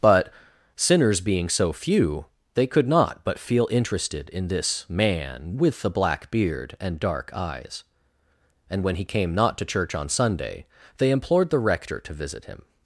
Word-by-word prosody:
But, - - +7 0.4
sinners 130 - +5
being 90 -3 0
so 85 - +2
few, 75 +1 0 0.3
they 125 +2 +3
could 145 0 +3
not 165 +3 +3
but - - -3
feel 120 -1 +1
interested 120 -2 -1
in 90 +1 -5
this 90 0 -1
man 85 - -1
with 165 -7 +2
the 105 - 0
black 90 - -1
beard 100 -9 -2
and 90 -4 -5
dark - - -3
eyes, - - -8 0.9
and 95 +1 -3
when 95 -1 0
he 100 - -5
came 95 -3 -1
not 110 +5 +2
to - - -4
church - - -2
on 75 -1 -5
Sunday 75 - -1 0.3
they 130 0 +3
implored 170 +7 +3
the 155 -2 +3
rector 110 -3 -1
to - - -13
visit 75 -2 -9
him. - - -16
100 Hz, 175 wpm, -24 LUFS, 85-120 Hz, 0.9 s, But